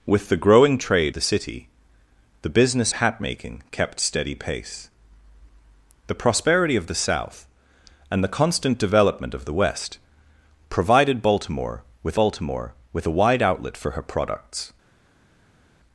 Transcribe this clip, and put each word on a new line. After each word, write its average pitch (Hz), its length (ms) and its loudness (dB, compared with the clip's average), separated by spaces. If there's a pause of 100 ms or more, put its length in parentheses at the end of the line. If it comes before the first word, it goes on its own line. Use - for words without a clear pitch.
With 101 220 0
the 190 80 2
growing 123 420 6
trade 82 360 0
the 82 100 -8
city, - 480 -6 (720)
the 85 80 -6
business 123 440 2
hat - 260 -2
making 62 420 -10 (100)
kept - 280 -6
steady 71 340 -4
pace. - 540 -10 (1200)
The 90 80 -6
prosperity 156 640 2
of 87 100 -2
the 90 80 -8
South, - 500 -4 (640)
and 95 140 2
the 95 80 2
constant 143 460 0
development 95 560 2
of 67 100 -10
the 76 100 -8
West, - 440 -2 (720)
provided 120 520 2
Baltimore 67 640 -2 (200)
with 82 140 -4
Baltimore 69 600 -2 (200)
with 85 140 -4
a 82 80 -2
wide 117 280 2
outlet 92 340 -2
for - 140 -6
her - 120 -8
products. - 720 -8 (1200)